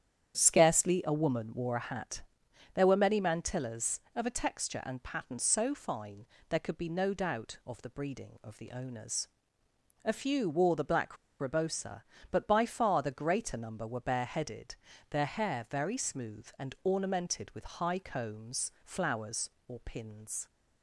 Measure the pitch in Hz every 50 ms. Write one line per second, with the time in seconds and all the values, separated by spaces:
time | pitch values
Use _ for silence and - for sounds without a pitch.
0 | _ _ _ _ _ _ _ - - - - 185 160 160 165 - - 180 175 180
1 | - 151 151 151 156 147 123 120 110 113 - 127 123 123 120 117 - - 135 113
2 | - _ - - - _ _ _ _ _ _ - - - _ 185 190 190 190 196
3 | 202 196 214 208 190 175 165 170 - - - 175 131 117 113 117 - - - -
4 | _ _ _ 247 226 240 - - - 277 - - - - - - - - 127 127
5 | - - - 160 - _ 127 120 - - - 214 220 269 285 - - - 147 113
6 | 107 104 101 101 120 _ - - - _ 165 160 - - 165 - 175 160 165 180
7 | 190 196 202 - 190 170 139 113 110 - - - _ - 117 - - 120 _ -
8 | 143 143 131 120 101 101 110 - - 110 104 - 117 - 120 127 127 131 123 110
9 | 110 110 - - - _ _ _ _ _ _ _ _ _ _ _ _ _ _ _
10 | - 254 220 - - 262 285 277 233 170 139 165 185 175 165 151 - - 165 151
11 | - - - - _ _ _ _ 143 127 156 160 160 160 - - - 110 104 101
12 | - _ - - - - - 180 - - 208 214 240 233 - - 240 208 180 147
13 | 135 143 127 - 147 160 180 233 - - - 117 113 113 110 104 113 110 123 123
14 | - 139 127 123 123 123 - 160 156 - 107 107 - - - _ _ - - -
15 | - _ - 147 147 139 - - 220 196 143 120 113 _ - 139 147 180 240 262
16 | - - - 135 120 110 104 107 - - - - 135 135 - _ _ 190 190 196
17 | 190 190 196 180 175 175 - - - - - - - - - - 175 170 180 190
18 | - - - 135 117 110 107 107 110 117 120 - - - _ _ _ - - -
19 | 180 151 123 110 110 110 113 - - - _ _ _ - 123 117 - - - 135
20 | 113 110 107 107 - - - - - _ _ _ _ _ _ _